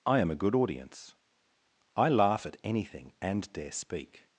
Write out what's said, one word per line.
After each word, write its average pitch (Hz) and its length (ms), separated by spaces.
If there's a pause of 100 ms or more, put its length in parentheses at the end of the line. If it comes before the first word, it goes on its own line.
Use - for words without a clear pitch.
I 131 160
am 87 120
a 78 40
good 101 200
audience. 73 580 (800)
I 127 140
laugh 107 380
at - 180
anything 95 560
and 98 320
dare 73 200
speak. - 560 (100)